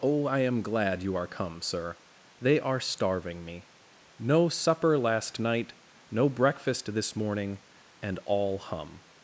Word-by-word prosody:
"Oh, 145 +2 +2
I 135 -1 +2
am 125 -3 +2
glad 100 -4 0
you 95 -1 -2
are 90 -1 -2
come, 85 -3 -7
sir; 85 0 -4 0.4
they 140 +5 +5
are 130 -1 -1
starving 90 -6 -2
me! 85 +1 -13 0.5
No 155 +8 +5
supper 165 -1 +3
last 115 -3 0
night, 115 -1 0 0.4
no 125 +6 +3
breakfast 130 -3 +1
this 110 -1 -2
morning, 105 -2 -3 0.4
and 95 -3 -4
all 100 -1 +1
hum." 100 - -10
110 Hz, 150 wpm, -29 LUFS, 95-135 Hz, 0.5 s, they